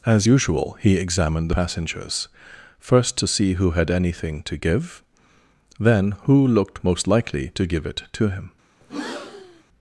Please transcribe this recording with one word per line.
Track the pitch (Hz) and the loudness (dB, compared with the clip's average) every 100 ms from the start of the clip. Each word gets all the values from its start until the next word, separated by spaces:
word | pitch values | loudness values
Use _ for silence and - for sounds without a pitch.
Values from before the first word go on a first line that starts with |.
As | 117 110 | 2 2
usual, | 107 135 - 76 - - | 6 4 4 -2 -4 0
he | 104 95 | 2 2
examined | 90 85 78 80 82 | 0 0 0 0 0
passengers, | 87 87 - 82 - - - - _ - - - _ | -2 -2 -4 -8 -10 -10 -10 -10 _ -20 -20 -20 _
first | - 127 120 - | 2 2 2 -4
to | 98 | -4
see | - 98 | 0 0
who | 92 95 | 2 0
had | 82 78 | 2 0
anything | 90 90 85 90 76 | 0 0 -2 -8 -8
to | - 76 | -10 -4
give, | 82 98 175 - _ _ _ _ _ _ _ - | -2 -2 -4 -16 _ _ _ _ _ _ _ 0
then | 107 110 101 101 | 2 2 0 -2
who | - 139 131 | 4 4 6
looked | 110 98 - | 2 0 -2
most | 92 90 90 | -2 0 2
likely | 110 - 73 65 | 0 0 -6 -6
to | - 92 | -4 -2
give | 82 | -2
it | 69 - - | -4 -10 -14
to | - 107 | -4 -2
him. | 95 92 _ _ _ _ 285 466 587 571 403 370 339 _ _ | -2 -12 _ _ _ _ -12 -10 -12 -16 -20 -20 -20 _ _